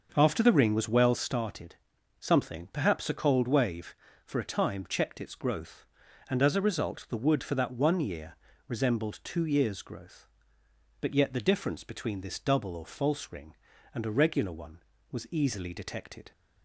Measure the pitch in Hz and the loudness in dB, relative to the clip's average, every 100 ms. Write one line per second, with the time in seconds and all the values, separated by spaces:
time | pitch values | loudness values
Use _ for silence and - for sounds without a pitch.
0 | _ - 156 - 226 170 110 107 110 117 | _ 4 4 6 6 6 6 2 2 4
1 | 123 120 - 123 110 - 82 - _ _ | 4 2 -2 -4 -4 -10 -16 -18 _ _
2 | _ _ - 160 - - 87 147 160 - | _ _ 2 2 2 -12 -10 -2 0 0
3 | - - 147 131 120 143 110 85 - - | -4 0 2 2 4 2 2 -4 -12 -20
4 | - _ - 131 - - 160 98 92 - | -20 _ -6 -6 -4 -2 0 -2 -6 -2
5 | 165 - 98 - 127 92 82 - _ _ | -2 -4 -12 -4 -4 -2 -6 -16 _ _
6 | - - - 127 143 180 202 156 90 - | -20 -20 -4 2 4 4 0 0 -4 -4
7 | - 110 135 151 - 131 127 120 147 185 | -8 -2 0 0 0 -2 -2 0 0 2
8 | 123 82 80 - _ _ - 117 131 117 | -2 -4 -8 -16 _ _ -8 0 2 2
9 | 107 - - 170 160 143 117 98 - 90 | -2 -6 -6 -2 0 2 2 -2 -10 -14
10 | 90 - _ _ _ _ _ _ _ _ | -16 -20 _ _ _ _ _ _ _ _
11 | 143 139 139 131 139 196 - 165 - - | 0 2 2 0 0 0 -2 -6 -10 -8
12 | 117 101 92 - - 135 104 85 80 - | -6 -6 -8 -6 0 0 0 -8 -10 -2
13 | 143 143 - 73 76 - _ _ _ 120 | -2 -2 -8 -14 -14 -20 _ _ _ -6
14 | 110 107 160 151 98 80 80 82 _ _ | -2 2 2 2 -2 -6 -12 -16 _ _
15 | _ 120 - 160 139 104 90 87 - 113 | _ -10 -4 -2 0 -2 -6 -8 -8 -10
16 | - - - _ _ _ | -10 -18 -18 _ _ _